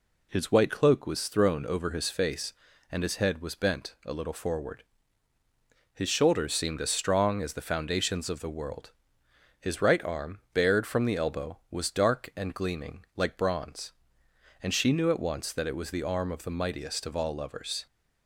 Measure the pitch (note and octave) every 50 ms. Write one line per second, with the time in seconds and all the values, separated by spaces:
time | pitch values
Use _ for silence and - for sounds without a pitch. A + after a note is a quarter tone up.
0 | _ _ _ _ _ _ - F#2+ - - - A2 A2 - - - - D3 C#3 -
1 | - - D#2 - - - - G#2 G2+ G2 E2 D2 C2+ - F2 F2 E2+ E2+ D#2+ E2
2 | - - - - F#2 D#2+ - - - - _ _ _ _ _ _ _ _ - F2+
3 | F2 F2 - - G#2 F#2+ F2 E2 E2+ E2 - _ - G2 E2+ C#2+ - - - _
4 | _ - C#2+ D#2 D#2+ D#2 D#2 - - F2+ E2 D#2 C#2+ B1+ - - - _ _ _
5 | _ _ _ _ _ _ _ _ _ _ _ _ _ _ _ _ _ _ _ -
6 | G2 - - - D3 E3 E3 F#2+ D2+ D2 - - E2 D#2+ D#2+ D#2 D2+ - - -
7 | - - F#2+ F#2+ G2+ G2+ G2+ G2+ F#2 - - E2 - - E2+ D#2+ D#2 D2+ F2 F#2
8 | - - F#2+ F2+ E2 - F2 D2 - D#2+ D2+ D#2 D2 C#2 - - - - _ _
9 | _ _ _ _ _ _ _ _ _ _ _ _ - F#2 E2+ - G2+ G#2+ E3 -
10 | - - E2+ D2+ D2 D#2 F#2 - _ _ _ F2+ F2 F#2 G2 G#2+ A2+ - - A#2+
11 | A#2+ A#2+ G#2 E2 D#2+ D#2+ D2+ D2 C2+ E2 F#2+ _ _ _ - F2 E2+ - _ F#2+
12 | G2 A2 B2 - - - _ - G2+ F#2 F2 - F#2+ F#2 F2 D#2 C#2+ - - E2+
13 | - _ _ - F#2 E2+ - - F#2 F#2+ F2 D#2+ C2+ - - - - - _ _
14 | _ _ _ _ _ _ _ _ _ - _ _ - F#2 - - - B2 C#3+ E3
15 | E3 E3 E3 - - E2+ D#2 C#2+ - - - - D#2+ D#2 C#2 E2 E2+ E2 F#2 F2+
16 | - F2 F#2 F#2 F#2 F2+ E2+ - - F2+ E2+ F2 F2+ F2+ F2 D2 C#2+ - - -
17 | - D#2+ D#2 E2+ D#2+ D#2+ D2 D2 D2 C2+ - - - - - - - _ _ _
18 | _ _ _ _ _